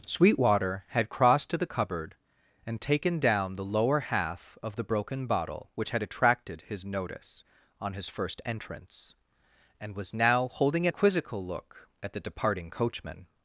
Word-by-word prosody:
Sweetwater 105 - +5
had 115 -2 +1
crossed 125 +2 +5
to 165 - 0
the 180 - -1
cupboard 85 - -3 0.5
and 115 -1 -6
taken 160 +5 +1
down 100 -8 +3
the 95 0 -6
lower 110 +9 +3
half 85 - -3
of 110 -2 -6
the 115 - -3
broken 115 +5 -3
bottle 115 - -2
which - - -4
had - - 0
attracted - - +2
his 100 -2 -8
notice 95 -2 -6 0.4
on 100 -1 -5
his 95 -2 -4
first - - -5
entrance, 115 -2 -6 0.6
and 105 -1 -10
was 100 0 -2
now 120 +3 +5
holding 145 +7 +1
it 175 - +3
a - - +4
quizzical 170 - +2
look 90 - -10
at - - -8
the - - -5
departing 90 -6 -3
coachman. 120 +3 -4
110 Hz, 165 wpm, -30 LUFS, 100-135 Hz, 0.6 s, Sweetwater